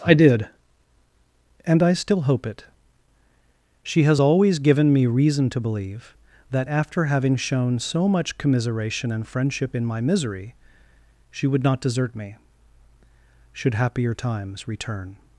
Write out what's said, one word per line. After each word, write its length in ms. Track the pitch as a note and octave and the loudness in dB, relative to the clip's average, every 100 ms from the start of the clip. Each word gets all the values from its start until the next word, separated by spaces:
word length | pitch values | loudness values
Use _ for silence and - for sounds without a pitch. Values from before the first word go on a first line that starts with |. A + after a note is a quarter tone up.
"I 120 | E3+ | 4
did; 320 | D#3 D#3 A#2 G#2 _ _ _ _ _ _ _ _ _ _ _ | 6 6 4 -2 _ _ _ _ _ _ _ _ _ _ _
and 180 | - D#3+ | 0 4
I 100 | F3 | 4
still 280 | F3+ - G3 | 2 0 0
hope 260 | C#3 B2+ A#2+ | 2 0 -2
it. 180 | G#2 - _ _ _ _ _ _ _ _ _ _ _ | -12 -20 _ _ _ _ _ _ _ _ _ _ _
She 200 | - E3+ | -2 2
has 180 | D3 D3 | 4 4
always 400 | C#3 F3 G3+ E3 | 4 4 2 2
given 340 | C#3+ C#3 D3+ | 2 4 4
me 140 | C#3 B2 | 4 4
reason 420 | A#2+ D3+ C#3+ B2+ | 2 2 2 -2
to 100 | C3 | -2
believe, 540 | A2+ G#2+ F#2+ G#2 - _ _ _ _ | -4 -4 -8 -12 -18 _ _ _ _
that 180 | C3 C3 | -6 -2
after 380 | D3+ D3+ - | -2 -2 -2
having 320 | D3+ C#3 C3 C3 | 0 2 2 0
shown 420 | - C3 B2 B2 | 0 -2 0 -2
so 280 | - D#3+ G3 | -2 -2 0
much 300 | F#3 D#3+ - | 0 -2 -2
commiseration 720 | D3+ B2+ A#2 A2+ A2 - A#2+ | 0 0 0 -4 -6 -6 -4
and 160 | A2+ A2 | -6 -6
friendship 500 | B2+ C#3 - C3 | -4 -4 -4 -6
in 100 | B2 | -4
my 160 | A#2 A2+ | -4 -2
misery, 540 | B2 G3 B2+ F#2+ G#2 _ _ _ _ _ _ _ _ | 0 0 -2 -8 -14 _ _ _ _ _ _ _ _
she 160 | - C#3 | -4 -2
would 160 | C#3 | 0
not 180 | C3+ C3 | 0 0
desert 340 | C3+ A#2+ B2+ | -2 -2 -4
me, 200 | A#2 G2+ A2+ _ _ _ _ _ _ _ _ _ _ _ | -6 -14 -18 _ _ _ _ _ _ _ _ _ _ _
should 220 | - C3+ | -6 -4
happier 400 | A2 B2 - A#2+ | -2 -4 -2 -4
times 520 | A2 B2 A2 G2 G2 - | -4 -6 -6 -8 -12 -12
return." 500 | G#2+ - G2+ F#2 G2 _ | -10 -10 -10 -12 -18 _